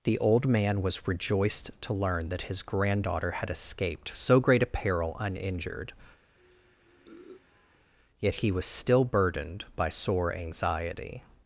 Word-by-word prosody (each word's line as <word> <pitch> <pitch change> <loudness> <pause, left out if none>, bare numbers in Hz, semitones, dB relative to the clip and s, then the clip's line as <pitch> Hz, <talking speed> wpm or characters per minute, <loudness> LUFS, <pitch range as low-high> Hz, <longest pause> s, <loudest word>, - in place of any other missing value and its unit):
The 115 0 +1
old 115 +4 +3
man 105 -5 +2
was 95 -1 -2
rejoiced 100 +3 +1
to - - -3
learn 90 -5 -2
that 90 -2 -7
his 95 0 -4
granddaughter 100 +1 -1
had - - -5
escaped - - 0
so 125 +1 +6
great 125 -1 +5
a 125 - -4
peril 85 -5 -2
uninjured, 95 -3 -6 2.3
yet - - 0
he 110 - 0
was 90 0 -1
still 125 +1 +5
burdened 100 -8 -1
by - - -1
sore 90 -2 +1
anxiety. 85 -1 -4
95 Hz, 130 wpm, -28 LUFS, 90-110 Hz, 2.3 s, so